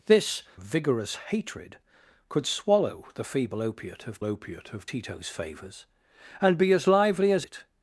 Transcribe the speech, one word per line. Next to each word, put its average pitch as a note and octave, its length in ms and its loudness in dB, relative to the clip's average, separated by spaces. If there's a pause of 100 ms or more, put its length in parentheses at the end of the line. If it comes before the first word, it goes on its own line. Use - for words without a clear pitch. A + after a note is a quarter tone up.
This - 380 4 (140)
vigorous A2+ 580 -2
hatred - 640 -8 (520)
could - 180 -2
swallow F#3 680 0
the A#2+ 80 -8
feeble A2 380 -4
opiate A2 460 -6
of A2+ 180 -12
opiate G#2 500 -8
of G#2+ 140 -12
Tito's F#2 440 -10
favours, E2 560 -12 (560)
and F#3 160 6
be F#3+ 160 4
as F3+ 140 4
lively G3 440 4
as F#3+ 140 2
it. - 240 -16 (180)